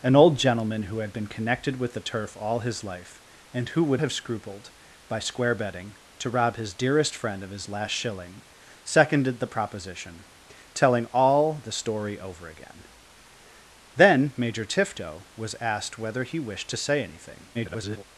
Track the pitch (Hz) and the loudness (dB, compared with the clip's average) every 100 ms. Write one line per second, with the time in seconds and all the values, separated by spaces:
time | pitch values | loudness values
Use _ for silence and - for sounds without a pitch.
0 | 127 139 165 135 135 117 110 110 98 110 | 8 10 10 8 2 2 0 -4 -4 -6
1 | 104 113 101 - 110 127 - 127 123 113 | -6 -6 -8 -4 -2 0 -2 -4 -6 -6
2 | - 117 104 - 107 117 120 - 104 90 | -6 -6 -8 -8 -4 -2 -4 -6 -8 -12
3 | 92 - - - - 127 117 165 160 127 | -14 -20 -20 -20 -10 -6 -2 0 2 2
4 | 120 - - 113 - 98 - - - - | 0 -4 -6 -8 -8 -14 -16 -20 -20 -20
5 | - 110 - - 120 107 104 90 101 - | -8 -6 -6 0 0 0 -4 -8 -14 -18
6 | - - 127 123 120 113 107 92 127 147 | -20 -10 -2 2 2 0 -10 -2 2 2
7 | 147 - 113 98 95 98 98 101 107 - | 2 -2 -6 -6 -10 -12 -8 -6 -6 -4
8 | 120 95 87 101 - - - - - 160 | -6 -6 -12 -18 -20 -20 -20 -18 2 6
9 | 139 147 131 120 120 - 104 104 92 87 | 6 6 2 -2 -4 -4 -4 -6 -12 -12
10 | 90 85 - - - - - - 139 120 | -14 -16 -20 -20 -20 -20 -14 2 4 4
11 | 117 123 131 143 156 151 113 - - 107 | 2 4 6 6 2 -2 -8 -6 -4 -4
12 | 104 101 95 85 85 78 - 87 87 - | -4 -8 -10 -12 -16 -16 -20 -20 -20 -20
13 | - - - - - - - - - - | -20 -20 -20 -20 -20 -20 -20 -20 -14 6
14 | 196 139 143 - 117 113 104 - 196 - | 8 8 4 0 -4 -4 -2 0 -2 -4
15 | 87 80 - - 110 - 117 104 - - | -12 -12 -16 -10 -10 -4 -4 -4 -6 -8
16 | 110 113 123 165 120 98 - - - 143 | -6 -6 -6 -6 -6 -8 -8 -6 -2 -2
17 | 98 82 - - - 117 107 113 98 107 | -2 -12 -18 -20 -10 -6 -6 -6 -8 -10
18 | - | -12